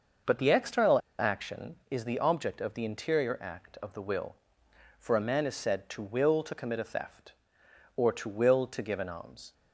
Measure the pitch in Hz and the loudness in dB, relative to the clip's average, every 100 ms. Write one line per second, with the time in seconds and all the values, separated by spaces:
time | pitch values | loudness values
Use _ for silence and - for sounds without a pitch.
0 | _ _ - - 135 220 - - 214 135 | _ _ -2 2 4 4 2 2 6 6
1 | _ - 110 98 - - - 165 _ 127 | _ -2 -2 -2 -8 -10 -12 -14 _ -6
2 | 113 120 139 131 110 - 101 120 113 107 | -2 -2 0 0 -2 -4 -6 -4 -6 -6
3 | - 160 123 127 95 85 - - 104 107 | -2 0 0 -4 -8 -12 -16 -14 -10 -8
4 | 98 95 - - _ _ _ _ - _ | -2 -2 -4 -14 _ _ _ _ -20 _
5 | - 113 110 139 147 - 113 98 - - | 0 2 2 0 0 -2 -2 -2 -4 -10
6 | 101 120 147 156 156 - 123 113 107 - | -4 2 4 2 -2 -8 -4 -4 -4 -6
7 | - - - _ _ _ _ - _ - | -8 -14 -20 _ _ _ _ -20 _ 2
8 | 120 117 110 101 123 131 123 - 107 98 | 2 2 -8 4 6 6 2 -6 -4 -4
9 | 90 85 - - - _ _ | -4 -8 -14 -18 -20 _ _